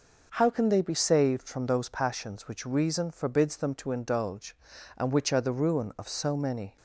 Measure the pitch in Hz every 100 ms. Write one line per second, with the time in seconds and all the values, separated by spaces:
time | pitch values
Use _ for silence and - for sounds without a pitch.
0 | _ _ _ - 233 240 226 196 175 160
1 | - 160 139 127 - 135 123 127 120 -
2 | 127 - 113 101 - 110 127 135 160 160
3 | 170 - 143 139 151 - 147 135 135 123
4 | 117 117 104 101 - - - - - -
5 | 131 143 - 135 123 127 156 156 110 -
6 | 104 - 147 143 139 120 98 _